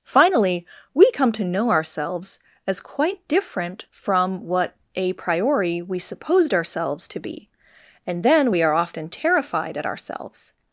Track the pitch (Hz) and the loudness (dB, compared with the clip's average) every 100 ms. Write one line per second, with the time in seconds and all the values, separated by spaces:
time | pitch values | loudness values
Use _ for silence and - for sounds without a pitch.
0 | - 262 349 339 190 180 - - _ 277 | 2 4 4 4 2 0 -6 -20 _ 6
1 | 494 - 247 220 180 185 - 170 160 - | 6 6 0 2 -2 0 2 0 0 -6
2 | 151 180 185 - _ _ - 190 - - | -6 -6 -8 -12 _ _ -6 -6 -6 -2
3 | 320 403 - 330 381 - 175 185 - _ | -2 -4 -2 -2 -2 -8 -8 -10 -18 _
4 | - 185 185 190 165 180 175 _ _ - | 0 0 0 -4 -2 -2 -2 _ _ -4
5 | 185 185 - 170 233 277 175 175 175 180 | -4 -4 -2 0 0 0 0 -4 -6 -6
6 | - - - 370 311 180 165 170 156 147 | -6 -10 2 2 4 2 0 -2 -4 -4
7 | - - - - - _ _ - - _ | -6 -8 -10 -12 -16 _ _ -20 -20 _
8 | - 175 202 320 262 175 160 156 170 - | -8 0 4 4 4 2 2 2 0 -6
9 | 156 - 320 349 254 160 160 147 135 - | -10 -4 0 0 0 -4 -4 -6 -6 -6
10 | - - - - - _ _ | -8 -10 -10 -12 -12 _ _